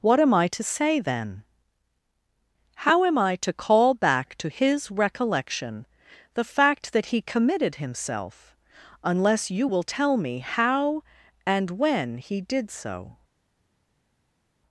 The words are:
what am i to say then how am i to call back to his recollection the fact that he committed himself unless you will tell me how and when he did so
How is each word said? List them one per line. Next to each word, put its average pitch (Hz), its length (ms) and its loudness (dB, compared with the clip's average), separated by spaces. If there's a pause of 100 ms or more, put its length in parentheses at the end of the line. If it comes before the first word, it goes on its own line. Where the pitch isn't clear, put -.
what 233 180 4
am 285 140 6
i 175 140 4
to - 160 -6
say 311 360 -2
then 110 440 -6 (1300)
how 339 320 2
am 330 140 2
i 190 180 2
to - 160 -4
call 233 400 4
back 135 460 0
to 165 100 -6
his 269 460 -2
recollection 165 960 -4 (480)
the 240 100 -2
fact - 480 0
that 214 140 0
he 233 140 -2
committed 240 560 0
himself 120 760 -8 (480)
unless 190 480 0
you 220 160 -2
will 190 200 0
tell 285 340 0
me 127 220 -4
how 277 640 -2 (440)
and 196 240 0
when 180 480 -2
he 196 240 -6
did 226 320 -4
so 98 460 -10 (1500)